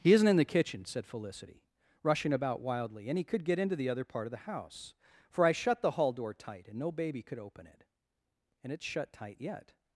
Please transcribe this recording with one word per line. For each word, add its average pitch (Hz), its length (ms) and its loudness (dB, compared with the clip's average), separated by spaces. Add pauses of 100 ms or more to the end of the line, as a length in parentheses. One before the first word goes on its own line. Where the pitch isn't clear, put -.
"He 175 120 8
isn't 214 140 8
in 196 100 8
the 151 80 6
kitchen," 107 400 -2
said - 200 -6
Felicity - 580 -12 (400)
rushing 151 300 2
about 131 280 -2
wildly, 117 480 -4
"and 156 80 -2
he 180 60 -2
could 175 220 -2
get 175 140 2
into 190 160 0
the 135 120 -2
other 127 160 -2
part 113 220 -6
of 117 60 -8
the 117 60 -8
house, - 580 -12 (340)
for 175 160 4
I 165 60 8
shut 240 320 0
the 165 80 4
hall 143 220 2
door 117 200 -6
tight, 95 340 -14
and 110 120 -10
no 160 120 -4
baby 151 300 -6
could 123 160 -10
open 101 300 -16
it - 160 -20 (800)
and 131 80 -8
it's 160 140 -8
shut - 280 -6
tight 104 260 -14
yet. 175 340 -10 (220)